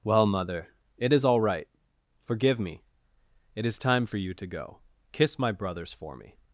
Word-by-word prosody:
"Well, 110 Hz, 0 st, +6 dB
mother, 95 Hz, -4 st, -2 dB, 0.3 s
it 125 Hz, +3 st, +2 dB
is 145 Hz, -2 st, +6 dB
all 125 Hz, -3 st, +6 dB
right. 110 Hz, -1 st, 0 dB, 0.5 s
Forgive 120 Hz, +2 st, +1 dB
me. 90 Hz, -6 st, -7 dB, 0.7 s
It 110 Hz, +1 st, -4 dB
is 115 Hz, -2 st, -1 dB
time 125 Hz, -1 st, +3 dB
for 105 Hz, -1 st, -6 dB
you 95 Hz, -1 st, -5 dB
to 95 Hz, -, -11 dB
go. 90 Hz, -, -11 dB, 0.3 s
Kiss 155 Hz, -1 st, +2 dB
my 120 Hz, -4 st, +1 dB
brothers 90 Hz, -4 st, -7 dB
for -, -, -13 dB
me." -, -, -21 dB
110 Hz, 185 wpm, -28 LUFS, 95-125 Hz, 0.7 s, Well